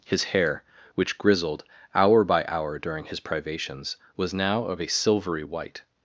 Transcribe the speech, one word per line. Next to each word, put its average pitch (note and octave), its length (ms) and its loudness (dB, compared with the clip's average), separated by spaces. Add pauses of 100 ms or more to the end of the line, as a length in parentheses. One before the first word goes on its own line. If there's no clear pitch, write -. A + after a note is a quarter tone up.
His - 220 -2
hair, D#2+ 380 0 (300)
which - 240 -2
grizzled E2+ 460 2 (300)
hour G#2 300 6
by E2+ 240 4
hour D#2 300 -4
during D#2 280 -6
his E2 140 -10
privations, D2+ 760 -6 (200)
was F#2 180 -4
now G2 300 0
of F2+ 160 -6
a E2 80 -4
silvery F2+ 560 0
white. D2+ 400 -10 (220)